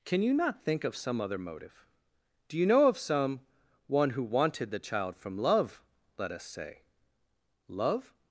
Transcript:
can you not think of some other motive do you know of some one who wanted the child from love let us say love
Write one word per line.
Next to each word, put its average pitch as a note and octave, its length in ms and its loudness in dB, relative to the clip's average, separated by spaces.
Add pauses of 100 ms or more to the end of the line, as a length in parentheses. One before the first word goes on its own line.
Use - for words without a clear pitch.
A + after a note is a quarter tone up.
can F#3 160 2
you A#3+ 120 2
not D4 300 0
think D#3 200 0
of C3 120 -4
some B2 260 -2
other G2 160 -2
motive E2+ 480 -10 (640)
do D#3 100 -6
you F3 80 4
know C4 220 8
of B3 100 4
some C#3 440 0 (460)
one C#3+ 240 2
who B2+ 120 -4
wanted B2 480 0
the G2+ 80 -4
child F#2+ 360 -4
from F#2+ 220 -8
love D3+ 460 0 (340)
let F#2 140 -4
us F2 120 -10
say - 380 -12 (880)
love B2+ 460 -2 (160)